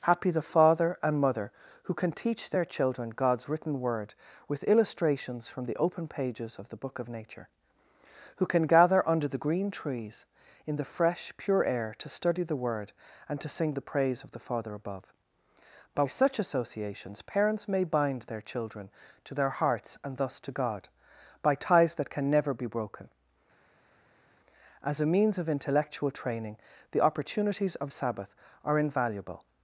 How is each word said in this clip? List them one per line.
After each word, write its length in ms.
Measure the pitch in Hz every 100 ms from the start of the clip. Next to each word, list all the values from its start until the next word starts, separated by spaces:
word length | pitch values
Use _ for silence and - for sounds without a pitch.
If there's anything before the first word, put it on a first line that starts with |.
Happy 260 | - 175 185
the 100 | 160
father 560 | - 165 160 165 170 175
and 160 | 151 151
mother 320 | 139 120 104 _ - -
who 100 | -
can 180 | 170 175
teach 380 | - 226 226 -
their 160 | 143
children 460 | - - 131 127 117
God's 360 | 110 131 123 -
written 320 | 156 160 135
word 360 | 123 113 104 - - - -
with 160 | 143
illustrations 840 | - 220 214 - 165 139 - 123 113
from 180 | -
the 100 | 123
open 320 | - 170 - 160
pages 480 | - 131 120 113
of 140 | - 104
the 80 | 107
book 200 | 135 -
of 100 | 120
nature; 420 | 113 110 - - _ _ _ _ _ - - - -
who 100 | 180
can 180 | 170
gather 420 | 156 165 175 185 -
under 200 | 165 147
the 100 | 131
green 320 | 147 170 202
trees, 560 | - 151 127 107 - - _ - -
in 120 | - 147
the 140 | 139
fresh, 400 | - 170 175 - -
pure 260 | - 196
air, 300 | - 123 110 107
to 100 | 151
study 320 | - 175 175
the 140 | 165
word 380 | 143 123 110 104 _ - - -
and 100 | 143
to 80 | 147
sing 260 | - 160
the 140 | 139 -
praise 340 | 143 135 123
of 80 | -
the 80 | 113
Father 340 | - 120 110
above. 400 | 104 101 95 _ _ _ _ _ _ - - -
By 140 | - 139
such 320 | - 269 -
associations 840 | 196 135 117 110 104 101 - 101
parents 460 | - 202 208 214 -
may 160 | 190
bind 400 | 175 151 143 127
their 180 | - 110
children 480 | - 123 110 107 98 - - -
to 100 | -
their 160 | 139 135
hearts, 480 | - 151 120 - -
and 140 | 143 131
thus 220 | 135 -
to 120 | -
God, 380 | 131 123 104 - _ _ - - -
by 100 | 156
ties 400 | 143 - 175 170
that 160 | - 147
can 180 | - 139
never 280 | 151 147
be 100 | 120
broken. 440 | 120 117 107 - - _ _ _ _ _ _ _ _ _ _ _ _ _ _ _ - -
As 180 | - 147
a 60 | 151
means 320 | 185 214 190
of 100 | 160
intellectual 640 | 143 - 139 151 - 143
training, 460 | - 127 113 110 107 - - _
the 100 | -
opportunities 720 | 156 151 143 - 208 190 196 -
of 120 | 143
Sabbath 440 | - 131 101 98 _ - -
are 140 | 151 151
invaluable. 680 | 151 139 120 101 92 85 _ _